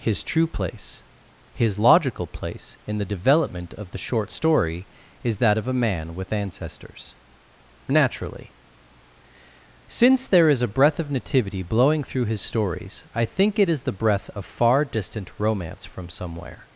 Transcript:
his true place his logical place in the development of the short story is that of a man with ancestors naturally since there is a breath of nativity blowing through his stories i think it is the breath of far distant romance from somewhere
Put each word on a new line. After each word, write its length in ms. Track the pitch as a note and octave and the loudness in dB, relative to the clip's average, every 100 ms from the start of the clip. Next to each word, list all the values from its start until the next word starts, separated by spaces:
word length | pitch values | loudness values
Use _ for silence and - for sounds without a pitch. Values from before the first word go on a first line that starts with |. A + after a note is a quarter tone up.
his 220 | - G2 | -2 -2
true 240 | - D#3+ E3 | -2 0 0
place 560 | - F#2 - - - - _ _ _ _ | 0 -4 -4 -12 -14 -20 _ _ _ _
his 240 | - A#2 G2 | -2 -2 4
logical 480 | A2+ E3+ D3 - | 6 6 4 -4
place 500 | F2 - F2 - - - - | -8 -6 -8 -8 -12 -12 -6
in 100 | G#2+ | -4
the 80 | |
development 720 | G2 F#2+ A2 D#3 B2+ F2+ F2 | -2 0 2 4 2 -4 -8
of 160 | - G2 | -10 -10
the 80 | - | -8
short 320 | - A#2 G#2 | -2 -2 -2
story 560 | - D#3+ D3 E2 E2+ - - - _ | -2 2 2 2 -4 -10 -20 -20 _
is 160 | A#2+ G#2 | -4 2
that 220 | A2+ G#2 | 2 2
of 80 | A2+ | 0
a 100 | B2+ | 0
man 380 | A#2 F2 D#2+ | 0 -2 -4
with 180 | E2+ F#2+ | -6 -4
ancestors 800 | G#2+ G2 - E2+ - - - - - _ _ _ _ _ _ - | -2 -4 -6 -10 -10 -16 -16 -18 -18 _ _ _ _ _ _ 0
naturally 640 | D#3 C3 - F2 - - _ _ _ _ _ _ _ _ - - - - - - | 2 2 -2 -8 -8 -16 _ _ _ _ _ _ _ _ -20 -20 -20 -20 -20 -8
since 380 | - B3 C4 | 2 4 4
there 240 | - F3+ D#3+ | 4 4 6
is 140 | C3 | 4
a 100 | A#2 | 2
breath 260 | B2+ C#3+ - | 4 2 2
of 120 | C#3+ | -4
nativity 500 | C#3 - C3+ G2+ F#2+ | -4 2 0 2 -4
blowing 420 | F2 A2+ C3+ D#3 | 0 4 4 2
through 220 | C3+ C3 | -2 -2
his 160 | A2 A2 | 0 -2
stories 600 | - A#2 G2+ D#2+ G2 - - | -2 0 0 -2 -8 -12 -8
i 120 | A#2 | -2
think 340 | A#2 - G#3 G#3 | -2 2 0 2
it 100 | F3+ | 2
is 140 | D3 | 2
the 80 | - | -2
breath 400 | G2 A2+ G2+ - | 0 2 2 -2
of 100 | G#2 | -10
far 420 | - - A#2+ C3+ | -10 0 2 4
distant 440 | D3+ A2+ - A2 F#2+ - | 0 -4 -4 -8 -10 -2
romance 480 | G#2+ G#2+ E2 F2+ | -2 0 -6 -10
from 240 | - - F2 | -14 -12 -10
somewhere 560 | - F2 E2+ C#2+ - - | -8 -8 -8 -10 -14 -20